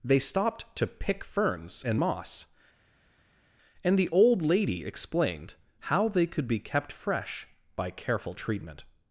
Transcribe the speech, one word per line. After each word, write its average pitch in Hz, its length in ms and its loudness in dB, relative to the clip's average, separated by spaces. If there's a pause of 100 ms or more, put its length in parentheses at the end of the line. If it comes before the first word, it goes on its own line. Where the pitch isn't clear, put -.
They 135 160 4
stopped 208 460 0 (100)
to 110 120 0
pick - 360 -4
ferns 95 600 -2
and 117 200 0
moss, 151 480 -4 (1400)
and 190 140 6
the 190 120 2
old 208 320 6
lady 151 420 2
explained 92 680 -2 (260)
how 190 280 0
they 185 180 2
could 143 220 -4
be 117 100 2
kept - 340 -6
fresh - 540 -6 (300)
by 90 140 -4
careful 101 440 -4
treatment. 82 500 -6 (260)